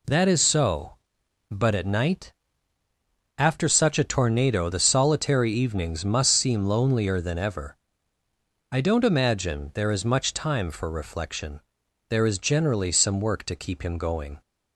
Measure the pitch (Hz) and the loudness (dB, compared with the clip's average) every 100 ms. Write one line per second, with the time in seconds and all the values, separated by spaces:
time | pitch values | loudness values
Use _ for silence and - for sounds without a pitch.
0 | - 151 190 170 - 156 123 76 67 - | 0 2 4 4 2 2 2 0 -6 -18
1 | _ _ _ _ _ 101 113 101 90 104 | _ _ _ _ _ -2 0 0 0 0
2 | 143 185 - _ _ _ _ _ _ _ | 0 -2 -8 _ _ _ _ _ _ _
3 | _ _ _ - 151 - 156 - 156 156 | _ _ _ 0 0 2 0 2 2 2
4 | - - 120 113 135 104 85 90 - 135 | 0 2 2 2 2 2 0 0 2 4
5 | 143 147 - 139 117 110 127 101 82 80 | 2 0 0 2 2 0 0 -2 -2 -2
6 | 101 117 135 - 135 113 98 107 131 123 | 0 2 2 2 2 0 0 2 2 2
7 | 98 92 85 85 104 78 69 - _ _ | 0 0 -2 -2 -4 -6 -12 -16 _ _
8 | _ _ _ _ _ _ _ 131 151 233 | _ _ _ _ _ _ _ -2 2 2
9 | 240 151 127 104 90 73 71 107 104 101 | 4 2 2 0 -2 -6 -6 -4 -2 0
10 | 117 131 - - 156 139 87 - 85 80 | 0 0 -2 -4 -4 -2 -4 -6 -6 -6
11 | 76 82 78 - 78 73 _ _ _ _ | -8 -8 -8 -8 -10 -12 _ _ _ _
12 | _ 113 113 98 - 147 160 110 92 - | _ 0 0 0 0 0 2 0 0 0
13 | 107 98 107 98 - 90 - 90 90 85 | 2 0 -2 -4 -6 -8 -8 -6 -6 -4
14 | 82 82 73 73 _ _ _ | -4 -4 -6 -14 _ _ _